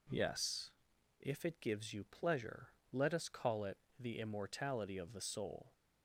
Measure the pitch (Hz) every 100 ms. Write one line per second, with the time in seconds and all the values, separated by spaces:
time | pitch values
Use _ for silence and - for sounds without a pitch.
0 | - 123 92 - - - - - _ _
1 | _ _ - 139 170 - 120 104 110 107
2 | 95 - 170 147 113 - - - _ 127
3 | 147 165 - - 123 110 101 - _ -
4 | 120 - 110 104 98 - 139 127 98 95
5 | 87 110 - - 95 - - _ _ _